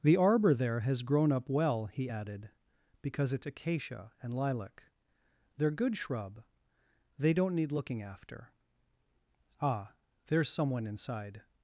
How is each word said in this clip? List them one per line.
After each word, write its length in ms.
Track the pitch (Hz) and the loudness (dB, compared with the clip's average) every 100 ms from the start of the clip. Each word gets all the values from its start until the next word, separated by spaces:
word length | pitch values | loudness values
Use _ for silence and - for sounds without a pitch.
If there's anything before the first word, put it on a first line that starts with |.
The 140 | 147 185 | 6 6
arbor 360 | 185 233 208 | 6 6 6
there 260 | 120 123 117 | 4 2 2
has 240 | 110 127 | 0 -2
grown 280 | 123 147 151 | 2 4 4
up 180 | 131 127 | 2 0
well," 360 | 135 160 113 | 0 2 0
he 240 | 110 - 127 | -2 -6 -6
added, 420 | 113 104 101 107 _ _ _ _ _ | -6 -8 -10 -14 _ _ _ _ _
"because 320 | 139 - 135 | -6 -2 0
it's 120 | 131 | -2
acacia 680 | 143 - 165 165 - 110 113 _ | -6 -6 -4 -2 -4 -12 -14 _
and 120 | 120 | -6
lilac; 520 | 123 139 123 95 - _ _ _ _ _ _ _ - | -2 0 -2 -6 -14 _ _ _ _ _ _ _ -2
they're 140 | 151 | 0
good 260 | 151 247 220 | 2 -2 -2
shrub, 460 | - 120 98 110 - _ _ _ _ _ _ - | -4 -6 -6 -14 -20 _ _ _ _ _ _ 0
they 160 | 151 | 2
don't 220 | 165 190 | 2 2
need 160 | 170 156 | 0 -2
looking 300 | 147 - 120 | -4 -4 -6
after. 500 | 101 95 - - 120 _ _ _ _ _ _ _ _ _ _ _ | -8 -12 -16 -18 -18 _ _ _ _ _ _ _ _ _ _ _
Ah! 320 | 147 110 104 _ _ _ - | -2 -2 -8 _ _ _ -2
there's 220 | 160 151 | 0 0
someone 380 | - 143 127 110 | -2 -2 -2 -4
inside." 540 | 104 - 113 101 104 _ _ | -6 -8 -8 -10 -16 _ _